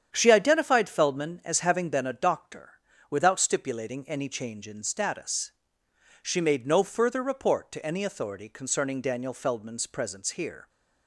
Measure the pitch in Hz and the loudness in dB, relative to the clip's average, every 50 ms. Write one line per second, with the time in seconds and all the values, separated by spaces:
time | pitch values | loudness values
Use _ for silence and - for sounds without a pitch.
0 | _ _ - - - 233 220 208 190 277 311 320 294 - 262 240 202 - - - | _ _ -4 6 8 8 8 8 8 4 4 4 4 4 4 4 4 0 2 2
1 | 156 143 135 139 147 160 175 175 _ - 160 - 165 180 170 180 180 160 143 135 | 2 2 2 -2 -6 -6 -8 -10 _ -4 -4 0 2 2 2 2 0 0 0 -2
2 | 127 131 123 - - 185 160 - _ _ - 80 65 - - _ _ _ _ _ | -2 -2 -4 0 0 0 0 0 _ _ -20 -20 -18 -20 -20 _ _ _ _ _
3 | _ _ 147 143 165 185 190 - - - - 170 - 135 120 113 113 110 127 139 | _ _ -2 4 4 4 4 4 2 0 0 -2 -2 -4 -6 -6 -6 -8 -8 -10
4 | 131 - 156 139 139 131 - - 135 117 107 104 98 104 107 107 104 - - - | -8 -6 -6 -6 -6 -6 -6 -8 -8 -8 -8 -10 -12 -14 -14 -8 -6 -6 -4 -2
5 | 208 185 139 - - - - - - - _ _ _ _ _ _ _ _ _ _ | -2 -2 -2 -6 -8 -6 -6 -6 -6 -8 _ _ _ _ _ _ _ _ _ _
6 | _ _ - _ _ - - 180 170 156 147 131 113 135 156 190 190 - - - | _ _ -20 _ _ -4 -2 0 2 2 2 2 2 2 2 2 2 2 0 0
7 | 233 247 233 262 254 269 262 269 - 208 147 95 - _ - - - 156 165 190 | 0 0 0 -2 -4 -4 -6 -2 0 0 0 0 -2 _ -14 -8 -6 -4 -4 -4
8 | 202 190 - - 127 107 98 95 104 110 _ - 135 127 - 151 143 135 135 131 | -4 -6 -4 -6 -6 -6 -6 -10 -14 -16 _ -12 -6 -4 -2 -2 -2 -2 -4 -4
9 | 120 131 123 123 127 131 120 - - 143 123 113 104 113 117 113 - - - - | -2 -2 -2 -2 -6 -8 -8 -4 -4 -4 -4 -4 -8 -12 -10 -10 -10 -8 -6 -6
10 | 123 101 95 98 95 - - - 170 113 78 58 - _ _ _ _ _ _ _ | -6 -6 -8 -8 -8 -8 -6 -6 -8 -8 -8 -12 -20 _ _ _ _ _ _ _
11 | _ | _